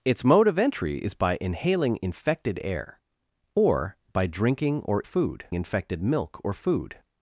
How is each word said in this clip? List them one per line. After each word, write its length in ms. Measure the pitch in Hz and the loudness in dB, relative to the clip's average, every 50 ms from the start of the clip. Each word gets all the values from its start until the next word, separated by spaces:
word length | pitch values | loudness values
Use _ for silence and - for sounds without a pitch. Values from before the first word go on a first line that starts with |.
| _ | _
Its 200 | 131 123 - - | 0 -2 2 4
mode 240 | 123 156 202 220 | 6 6 8 6
of 100 | 214 165 | 4 4
entry 400 | 170 226 285 - - - 76 73 | 2 0 0 0 -2 -4 -4 -4
is 160 | 65 - 104 - | -4 -4 -6 -2
by 240 | _ 98 90 90 - | _ 0 0 0 -2
inhaling 600 | - 92 87 - - 175 190 180 151 123 113 - | -2 -4 -4 -2 -2 -2 0 2 0 0 0 -2
infected 580 | - 92 85 - _ 151 160 - _ 120 92 - - | -4 -6 -6 -4 _ -2 -2 -2 _ -6 -6 -4 -4
air, 360 | 95 92 73 - - - _ _ _ _ _ _ _ _ _ _ _ _ | -4 -4 -4 -6 -10 -16 _ _ _ _ _ _ _ _ _ _ _ _
or 420 | 202 220 165 87 65 73 98 - _ _ _ _ | 2 4 4 4 2 0 -4 -8 _ _ _ _
by 120 | 98 92 | -2 -2
drinking 560 | 87 80 92 107 123 135 - 151 143 147 - - | 0 0 0 2 2 2 2 0 -2 -2 -2 -2
or 200 | - 101 104 | -2 -2 -2
food 440 | - - - 185 165 87 65 - - - 87 | -2 -2 -2 -2 -2 0 -4 -8 -10 -6 -6
infected 480 | 87 87 - - 98 - - 92 82 | -6 -4 -4 -4 -6 -4 -4 -6 -4
milk 380 | 90 113 156 139 90 - - - - | -2 0 0 0 -2 -6 -10 -6 -6
or 80 | 101 | -6
food. 440 | 98 - - 185 170 98 69 55 - - _ _ _ _ | -6 -4 -2 -2 -2 -2 -4 -8 -14 -20 _ _ _ _